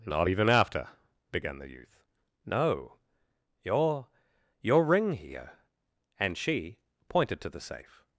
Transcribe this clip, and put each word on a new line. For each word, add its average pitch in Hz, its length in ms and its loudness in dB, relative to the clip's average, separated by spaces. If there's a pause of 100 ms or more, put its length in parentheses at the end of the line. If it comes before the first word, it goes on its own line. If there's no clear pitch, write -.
"Not 80 240 2
even 101 220 4
after" 113 380 4 (440)
began 71 280 -6
the 69 100 -16
youth: 64 320 -20 (440)
"No. 92 520 -2 (640)
Your 143 440 -2 (540)
your 147 220 4
ring 185 300 2
here," 67 380 -12 (680)
and 92 180 -2
she, 107 400 -4 (300)
pointed - 340 0
to - 80 -8
the 85 120 -12
safe. - 420 -16 (160)